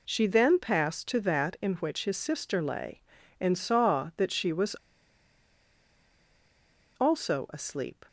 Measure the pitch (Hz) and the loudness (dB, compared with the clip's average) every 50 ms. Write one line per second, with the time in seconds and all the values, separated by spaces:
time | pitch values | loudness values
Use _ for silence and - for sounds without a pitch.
0 | _ - - - 220 196 190 220 240 285 359 359 - - 214 165 151 156 - - | _ -6 0 0 0 4 6 6 6 6 4 2 2 0 2 2 2 0 -2 -6
1 | - - - 240 196 196 160 143 139 170 - - - 196 185 165 - 156 143 - | -8 -2 -2 0 0 2 2 2 2 0 -2 -4 -2 -2 -2 -2 -4 -4 -4 -4
2 | - 170 185 - - - 320 - - - - 180 156 139 127 - 64 - - _ | -4 -4 -4 -4 -2 -4 -4 -4 -2 -2 -2 -2 0 -2 -4 -4 -6 -10 -12 _
3 | _ _ - - - - _ _ 185 185 180 180 - - 233 233 240 208 151 135 | _ _ -20 -20 -20 -20 _ _ 0 0 0 0 0 0 2 4 4 4 2 2
4 | 143 160 _ - 190 185 - - - 180 156 165 202 208 - - _ _ _ _ | -2 -6 _ -4 -4 -2 -2 -4 -2 -2 0 -2 -2 -4 -4 -14 _ _ _ _
5 | _ _ _ _ _ _ _ _ _ _ _ _ _ _ _ _ _ _ _ _ | _ _ _ _ _ _ _ _ _ _ _ _ _ _ _ _ _ _ _ _
6 | _ _ _ _ _ _ _ _ _ _ _ _ _ _ _ _ _ _ _ _ | _ _ _ _ _ _ _ _ _ _ _ _ _ _ _ _ _ _ _ _
7 | 247 302 330 - - - 156 139 - - - 147 - - - 143 123 120 - _ | 2 2 2 2 0 -2 -2 -2 -4 -8 -10 -12 -12 -8 -6 -6 -6 -6 -8 _
8 | - - | -20 -20